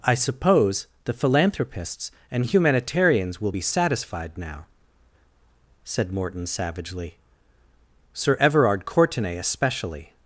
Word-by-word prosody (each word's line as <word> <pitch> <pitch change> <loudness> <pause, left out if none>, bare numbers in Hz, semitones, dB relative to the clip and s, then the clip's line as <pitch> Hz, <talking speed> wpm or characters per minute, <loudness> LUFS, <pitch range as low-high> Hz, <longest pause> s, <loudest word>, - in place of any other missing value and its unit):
I 125 - +4
suppose 125 - +2 0.2
the 120 - -3
philanthropists 140 - 0 0.2
'and 125 0 -1
humanitarians 125 - +2
will 105 -2 -2
be 95 -1 -5
satisfied 100 - -2
now,' 80 -3 -11 1.2
said 90 - -4
Morton 90 -2 -5
savagely, 90 -1 -7 0.9
'Sir 140 - +1
Everard 145 -11 +4
Courtenay 110 - +1
especially.' 110 - -3
105 Hz, 100 wpm, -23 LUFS, 90-140 Hz, 1.2 s, I